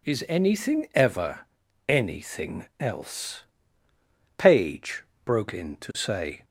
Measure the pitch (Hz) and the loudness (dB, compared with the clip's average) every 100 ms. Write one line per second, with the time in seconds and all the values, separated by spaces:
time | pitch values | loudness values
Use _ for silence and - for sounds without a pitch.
0 | - 139 - 170 190 214 - 311 - - | -2 -4 0 2 2 2 0 -2 0 2
1 | 131 - 80 - - _ _ _ - 143 | 4 2 -4 -6 -18 _ _ _ 0 2
2 | 98 80 - - - 92 - _ 131 - | 2 -6 -12 -8 -8 -8 -14 _ -6 -6
3 | - - - - _ _ _ _ _ _ | -10 -12 -10 -12 _ _ _ _ _ _
4 | _ _ _ - 190 139 82 69 - - | _ _ _ 6 8 8 2 -6 -10 -12
5 | - _ - 117 101 90 80 73 - - | -14 _ -2 -2 -2 -8 -10 -10 -10 -6
6 | - 98 78 - _ | -4 -2 -4 -8 _